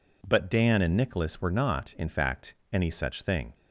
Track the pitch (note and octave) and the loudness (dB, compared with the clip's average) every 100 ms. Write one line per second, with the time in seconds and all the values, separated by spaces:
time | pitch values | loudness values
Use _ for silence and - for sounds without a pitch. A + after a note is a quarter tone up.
0 | _ _ - A2 F2+ A#2 A#2 A2 E2+ F#2 | _ _ 0 0 2 2 4 4 4 2
1 | C3 F#2 D#2 - F2+ F#2+ C#3 C#2 - - | 0 -2 -4 -2 -2 0 0 -2 -4 -8
2 | D#2+ - C2+ C2+ - - _ F#2+ E2+ - | -4 -2 -2 -4 -12 -20 _ 0 0 0
3 | C2 - - F2+ A#1+ - _ | -4 -4 -2 -2 -4 -14 _